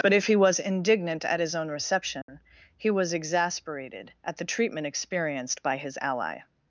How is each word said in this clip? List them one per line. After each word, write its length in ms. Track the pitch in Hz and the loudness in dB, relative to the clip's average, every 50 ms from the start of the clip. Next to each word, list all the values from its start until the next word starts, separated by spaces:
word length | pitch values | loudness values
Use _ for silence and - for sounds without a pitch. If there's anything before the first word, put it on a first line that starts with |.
| - | 6
But 100 | 196 196 | 6 6
if 120 | 202 190 | 6 6
he 100 | - 214 | 4 6
was 220 | 202 196 190 180 - | 6 6 6 4 2
indignant 640 | - 196 190 185 175 214 220 208 175 170 165 160 - | 0 -2 -2 0 4 4 4 4 2 -2 -4 -2 -2
at 160 | - 170 170 | -2 0 0
his 140 | 170 160 175 | 0 -2 -2
own 160 | 165 160 156 | -4 -2 -4
reception, 720 | 147 147 - - 190 185 - - - 139 - - 139 - _ _ - - - _ _ | -4 -6 0 0 0 0 0 -2 -8 -8 -10 -12 -16 -20 _ _ -20 -20 -20 _ _
he 140 | _ - 220 | _ 0 2
was 240 | 208 190 185 165 170 | 2 2 2 2 0
exasperated 1000 | 165 156 156 170 175 175 175 175 - _ 160 151 139 131 127 - 95 104 - - _ - | -2 -2 0 2 2 2 2 -2 -6 _ -8 -8 -8 -8 -10 -12 -14 -14 -16 -20 _ -10
at 140 | 165 160 | -10 -8
the 80 | - 175 | -6 -6
treatment 420 | - - - 233 - - 156 151 | -4 0 0 0 0 0 -4 -6
experienced 760 | 143 - - - _ 190 180 165 151 143 135 127 123 - - | -4 -6 -6 -6 _ -4 -2 -2 -2 -2 -4 -4 -6 -8 -4
by 160 | - 143 135 | -2 -2 -2
his 180 | 135 139 135 135 - | -2 -4 -8 -8 -6
ally. 380 | - 139 131 123 98 80 73 62 - _ _ _ _ _ | -4 -2 -2 -2 -4 -4 -6 -10 -16 _ _ _ _ _